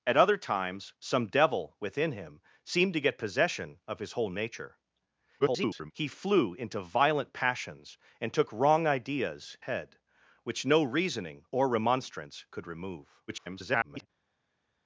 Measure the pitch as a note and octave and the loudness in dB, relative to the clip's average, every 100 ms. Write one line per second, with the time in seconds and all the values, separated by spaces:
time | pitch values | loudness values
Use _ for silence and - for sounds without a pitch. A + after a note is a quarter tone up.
0 | - B2 F#3 G3 - G2+ F#2 F#2+ - _ | 4 6 6 4 0 -2 -2 -6 -12 _
1 | - C3+ A2 C3 D#3 A2 D#2 _ G2+ C#3 | 0 0 2 4 4 2 -6 _ -6 -2
2 | E3 A2+ D#2+ D2 _ _ - F3+ F#3+ D#3+ | -4 -4 -12 -18 _ _ -4 0 2 2
3 | C3+ - A2 A2+ E3+ - D#2+ D2 - A2 | 0 0 -4 2 2 0 -8 -12 -10 -8
4 | G#2 - G#2+ F#2+ A2+ - C#2+ _ _ _ | -6 -2 -2 -2 -6 -8 -14 _ _ _
5 | _ _ _ _ C#3 B2+ G3+ - D#2 - | _ _ _ _ 0 2 -2 -4 -12 -6
6 | D3 - G3 G3+ G#2+ F2+ A2+ G#2+ F2+ A#2 | -8 -6 2 2 2 -4 -8 -6 -2 2
7 | D3 D3+ - - B2+ B2+ - D2 D2 - | 4 2 -2 -2 -2 -2 -8 -14 -18 -20
8 | _ _ A#2 D#3 D3 G#2+ C#3 D#3 D#3+ C3+ | _ _ -2 0 0 2 4 6 4 0
9 | A2+ C#3+ G2 D2 - - - A2 D2+ _ | -2 -2 -2 -4 -16 -14 -6 -6 -8 _
10 | _ _ _ _ - - C3 D#3 C#3 C#3+ | _ _ _ _ -8 -4 4 4 4 0
11 | F#3 A2+ E2 C#2+ _ C3 C3+ A2+ A2+ C3 | -2 -4 -8 -12 _ 0 2 4 4 2
12 | - - D2 - - - F2 E2 F#2+ E2+ | 0 -12 -12 -16 -12 -12 -10 -10 -10 -10
13 | C#2+ _ - - - F#2 F2+ A#2+ B2+ - | -14 _ -14 -12 -10 -12 -2 -2 -2 -8
14 | - _ _ _ _ _ _ _ | -16 _ _ _ _ _ _ _